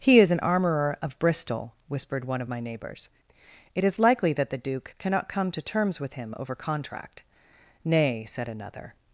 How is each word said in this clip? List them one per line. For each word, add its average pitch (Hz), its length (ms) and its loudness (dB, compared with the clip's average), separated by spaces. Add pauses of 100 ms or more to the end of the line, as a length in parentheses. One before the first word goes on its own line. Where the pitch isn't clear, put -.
'He 254 160 10
is 185 120 8
an 175 80 2
armourer 165 640 0
of 139 160 -8
Bristol,' 120 560 0 (120)
whispered 135 380 -6
one 127 160 -4
of 120 80 -8
my 120 140 -6
neighbours. 117 480 -10 (640)
'It 185 80 0
is 196 160 2
likely 220 320 4
that 139 180 0
the 135 80 -4
Duke 131 400 -8
cannot 190 300 -2
come 185 240 -2
to 156 100 -6
terms 208 380 -2
with 139 140 -6
him 113 240 -10
over 131 180 -6
contract.' - 680 -8 (640)
'Nay,' 143 420 2
said - 220 -6
another. 110 460 -12 (200)